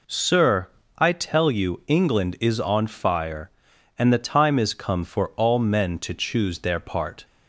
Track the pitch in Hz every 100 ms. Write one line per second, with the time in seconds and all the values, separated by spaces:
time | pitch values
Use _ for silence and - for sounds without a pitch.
0 | _ - - 180 151 98 90 _ _ -
1 | 165 175 - 156 160 110 92 85 - 156
2 | 180 110 90 87 113 113 98 104 110 -
3 | 98 87 80 78 - _ _ _ _ -
4 | 123 120 - 147 151 139 107 - - 90
5 | 85 - 92 - 113 120 110 107 92 85
6 | - 85 - 120 98 87 87 85 - 87
7 | 80 - - _